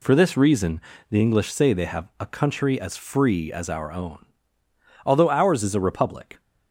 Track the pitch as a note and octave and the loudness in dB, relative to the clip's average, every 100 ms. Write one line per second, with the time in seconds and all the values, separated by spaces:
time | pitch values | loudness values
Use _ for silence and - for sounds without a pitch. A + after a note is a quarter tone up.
0 | - C#3 F3+ - C#3+ C3 F2 D#2+ - - | 4 4 4 4 2 4 0 -4 -12 -20
1 | _ G#2+ A2+ A2 - - C#3+ F#2 E2 E2 | _ 0 4 2 0 0 0 2 -4 -6
2 | F2+ _ A2 - D3 - C#3 C3 F#2 - | -10 _ -12 -4 -4 -2 -4 -4 -6 -12
3 | - C#3 C3+ F2+ D#2 E2+ F2 D#2 D#2 F2 | -6 2 2 2 -4 -8 -6 -6 -8 -8
4 | F2 - _ _ _ _ _ _ _ _ | -10 -12 _ _ _ _ _ _ _ _
5 | - C#3 E3 C#3+ F#3+ C#3+ G2+ G2+ F#2 - | 0 2 4 2 2 0 0 0 -2 0
6 | F#2+ C2+ - - _ _ _ | -4 -4 -18 -20 _ _ _